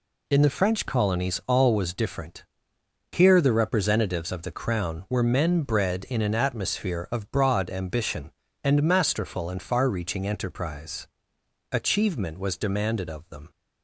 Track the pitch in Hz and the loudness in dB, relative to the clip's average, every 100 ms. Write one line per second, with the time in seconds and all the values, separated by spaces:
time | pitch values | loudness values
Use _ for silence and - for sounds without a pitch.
0 | _ _ _ 143 147 - 208 220 - 131 | _ _ _ 4 4 4 2 2 -2 0
1 | 101 90 90 - - 127 135 107 87 87 | 2 2 -2 -4 0 4 4 2 -2 -2
2 | 113 - 82 - - _ _ _ _ _ | -4 -4 -12 -16 -20 _ _ _ _ _
3 | _ - 185 185 139 110 110 110 98 107 | _ 4 6 8 6 2 2 2 2 2
4 | 104 87 85 92 87 - - 113 87 82 | 2 -2 -4 -6 -6 -6 -4 -2 -2 -4
5 | - 127 120 127 165 175 139 110 95 92 | -4 0 2 2 2 0 2 0 2 -2
6 | - 120 107 110 135 113 92 - - 87 | -4 -2 0 2 0 -2 -6 -4 -4 -4
7 | - 117 104 139 135 110 92 92 95 120 | -4 -8 -4 0 2 2 -2 -4 -2 -2
8 | - 85 73 _ _ _ 139 147 156 185 | -2 -6 -10 _ _ _ 2 2 4 2
9 | - - 95 - 85 92 - 120 131 92 | 2 -2 -4 -4 -4 -6 -2 0 0 0
10 | 87 98 98 104 92 - 85 73 78 - | -4 -4 -4 -4 -6 -6 -8 -6 -10 -14
11 | - _ _ _ _ _ _ 117 - - | -14 _ _ _ _ _ _ -4 0 0
12 | 214 147 87 85 98 - 104 101 107 113 | 0 0 -4 -4 -4 -2 -2 0 0 -2
13 | 87 - - 73 73 _ _ _ | -4 -8 -12 -16 -16 _ _ _